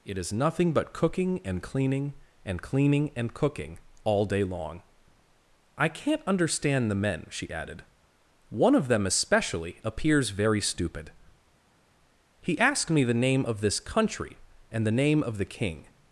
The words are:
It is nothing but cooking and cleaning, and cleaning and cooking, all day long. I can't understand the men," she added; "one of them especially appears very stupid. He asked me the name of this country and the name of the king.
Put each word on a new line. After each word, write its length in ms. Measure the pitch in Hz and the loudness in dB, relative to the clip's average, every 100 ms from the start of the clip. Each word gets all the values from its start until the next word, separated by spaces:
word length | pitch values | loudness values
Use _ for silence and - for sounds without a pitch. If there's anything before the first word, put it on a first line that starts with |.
It 140 | - 95 | -6 -6
is 160 | 87 | -4
nothing 400 | 101 151 160 175 | 0 0 2 2
but 200 | 131 - | 2 -2
cooking 460 | - 165 - 185 180 | 0 0 2 -2 -2
and 160 | - 90 | -4 -6
cleaning, 540 | - 135 135 135 143 139 - _ | -4 -2 0 0 -4 -8 -20 _
and 180 | - 90 | -6 -6
cleaning 500 | - 135 143 143 147 | -2 2 4 4 0
and 180 | - 117 | -4 -6
cooking, 460 | - 151 - 76 82 - - | -2 -2 -2 -12 -14 -20 -6
all 220 | 107 101 | 0 2
day 180 | 101 98 | 2 0
long. 400 | 95 90 78 85 - _ _ _ _ _ _ _ _ - | 0 -4 -8 -12 -18 _ _ _ _ _ _ _ _ -4
I 120 | 156 | -2
can't 340 | 160 285 302 - | -2 -2 -2 0
understand 640 | 196 165 - 147 139 113 | 0 2 0 0 2 2
the 60 | |
men," 320 | 101 104 80 - | 0 0 -2 -8
she 200 | - - | -10 -8
added; 360 | 82 71 80 - _ _ _ _ _ _ | -8 -10 -14 -18 _ _ _ _ _ _
"one 260 | 107 196 | 2 4
of 120 | 277 127 | 4 4
them 180 | 113 | 2
especially 720 | 95 - - 214 - 87 82 - | 2 0 2 0 0 -6 -8 -8
appears 480 | 110 - 151 151 113 | -8 -2 2 2 2
very 300 | 98 110 107 | 0 2 2
stupid. 500 | - - 85 - 80 - - _ _ _ _ _ _ _ _ _ _ _ | 0 -2 -4 -4 -14 -20 -20 _ _ _ _ _ _ _ _ _ _ _
He 180 | - 170 | -4 2
asked 320 | 254 285 - | 2 2 2
me 140 | 160 | 2
the 100 | 120 | 4
name 300 | 117 131 135 | 2 2 2
of 160 | 120 104 | 0 0
this 180 | 104 - | -2 -2
country 580 | - 226 220 - - - - - - | 0 0 0 -2 -10 -12 -20 -20 -8
and 140 | 113 | -2
the 60 | 107 | 0
name 320 | 113 147 151 | 2 4 2
of 140 | 123 104 | 0 -4
the 80 | |
king. 420 | 95 - 107 76 - _ _ | -6 -4 -6 -6 -16 _ _